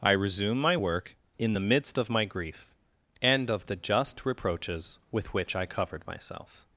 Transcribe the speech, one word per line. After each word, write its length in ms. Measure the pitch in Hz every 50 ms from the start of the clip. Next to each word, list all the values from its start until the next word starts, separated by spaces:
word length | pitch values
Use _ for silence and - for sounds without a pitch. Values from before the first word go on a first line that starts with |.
| -
I 80 | 104
resume 480 | 101 98 98 98 87 98 101 104 117 131
my 180 | 143 160 180
work 420 | 170 101 87 85 90 - - - _ _ _ _
in 180 | - 113 110 107
the 60 | 95
midst 380 | 98 101 123 143 139 - -
of 100 | 131 117
my 160 | - 113 113 107
grief 480 | 98 - 92 85 80 - - - _ _ _ _ _ _ _ _ _ _ -
and 300 | - 127 135 135 131 117
of 160 | 110 95 -
the 100 | - 101
just 500 | 90 - - 104 117 139 - - - -
reproaches 760 | 131 127 - - 95 85 82 - - 85 82 80 - - - _ _
with 240 | - 110 - - -
which 220 | 98 90 - -
I 100 | 95 92
covered 400 | - - - 92 - - - -
myself. 600 | - 82 - - - 87 82 82 - - - _ _ _